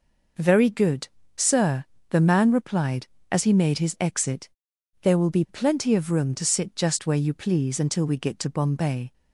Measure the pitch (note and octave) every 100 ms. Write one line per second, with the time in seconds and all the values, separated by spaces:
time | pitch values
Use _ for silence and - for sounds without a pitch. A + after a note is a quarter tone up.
0 | _ _ _ - E3 G3 A#3 G#3 G3 C3+
1 | - - - - - C4 F#3 C3+ - -
2 | _ E3+ E3 F3+ A3+ B3 - F#3+ C#3 B2+
3 | - _ _ F3 G#3+ G3 D#3+ D3 E3 -
4 | F3 - - C3 - _ _ _ _ _
5 | F#3+ F3 F3 F3 E3 - C4+ D4+ B3+ G#3
6 | D#3+ E3 C#3 B2+ D#3+ - E3+ - E3+ -
7 | - D3 D3 D3 G3+ F3 C3 B2+ D3 -
8 | D3+ C#3+ C#3 B2 D3 D3+ D3 C#3+ D#3+ B2+
9 | B2 _ _